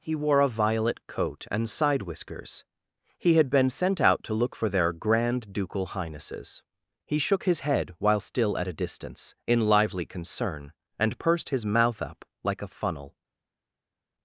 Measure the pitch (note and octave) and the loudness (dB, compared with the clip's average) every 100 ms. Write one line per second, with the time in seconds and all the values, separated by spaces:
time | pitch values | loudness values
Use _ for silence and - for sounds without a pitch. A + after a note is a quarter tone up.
0 | - D#3 D3+ C#3+ C#3 A2 G#2+ A2+ A2 - | -4 -2 2 4 4 4 2 2 0 -2
1 | - - E2+ D2 - G#2+ A2+ - D3 C#3 | -8 -2 -2 -2 -4 -2 0 0 2 0
2 | F2+ D2+ - - - - _ _ _ _ | -2 -8 -8 -10 -8 -10 _ _ _ _
3 | _ _ F3 D#3+ C#3 C#3 C3 - F#3 F#3+ | _ _ 4 4 6 4 4 2 0 4
4 | G#2+ - - A2 B2 - G#2+ F#2 E2+ E2+ | 2 2 0 0 0 0 0 2 2 0
5 | G#2+ A2 A#2+ B2 G#2+ G2 F#2+ G2 F#2 G2 | 0 2 2 -2 -4 -4 -2 -2 -4 -4
6 | E2 D2+ - - - - _ _ _ _ | -6 -6 -6 -6 -6 -8 _ _ _ _
7 | _ D3+ - F#3+ - E3+ D3 A#2+ D#2+ E2+ | _ -4 0 0 0 0 2 0 0 0
8 | G#2 G#2+ - C3+ G#2+ - F2+ D#2 F2 - | 2 2 0 0 0 0 -4 -4 -6 -6
9 | C#2+ - - - - A#2+ G#2+ G#2 G#2+ F#2 | -10 -10 -10 -10 0 2 4 4 4 -2
10 | E2 F2+ E2 - A2+ D2+ C#2+ _ _ - | -6 -6 -6 -4 -4 -4 -10 _ _ -2
11 | A2 - E3 E3+ - C3 G#2+ A2 A#2 A#2 | -2 0 0 0 -2 -2 0 2 2 0
12 | D2+ - - _ G2 G2+ G2 - G2+ D2+ | -8 -10 -20 _ -4 -4 -8 -4 -4 -4
13 | C#2+ _ _ _ _ _ _ _ _ _ | -12 _ _ _ _ _ _ _ _ _
14 | _ _ | _ _